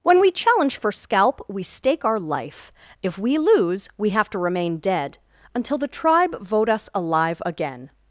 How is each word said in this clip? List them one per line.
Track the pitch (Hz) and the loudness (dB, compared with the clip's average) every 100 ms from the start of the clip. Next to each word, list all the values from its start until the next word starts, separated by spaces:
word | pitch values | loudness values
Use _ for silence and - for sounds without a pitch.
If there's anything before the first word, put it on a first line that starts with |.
When | 370 359 | 2 4
we | 392 | 2
challenge | 359 453 466 277 - | 2 0 2 0 -2
for | 214 | -6
scalp | - - 202 208 - - | -6 -2 2 2 0 -10
we | 196 | -10
stake | 185 - 254 320 | -8 -2 -2 0
our | 220 220 | -2 -4
life. | 160 139 127 - - _ - - | -4 -6 -6 -16 -20 _ -20 -8
If | - - | -8 -4
we | 226 302 | -2 2
lose | 320 440 175 190 - - | 4 4 4 -2 -6 -2
we | 208 | 0
have | 208 208 | 0 0
to | 196 | -2
remain | 175 180 170 165 | 0 0 -2 -2
dead | 190 180 143 - _ _ - | 0 0 -2 -10 _ _ -8
until | 247 240 277 | -6 -4 -4
the | 277 | -4
Tribe | - 320 330 359 - | 0 2 4 2 -2
vote | 185 214 220 | -2 0 2
us | 220 - | 0 -2
alive | 202 170 160 165 165 | -4 0 2 2 0
again." | 180 165 151 127 135 _ _ | -6 -4 -6 -6 -18 _ _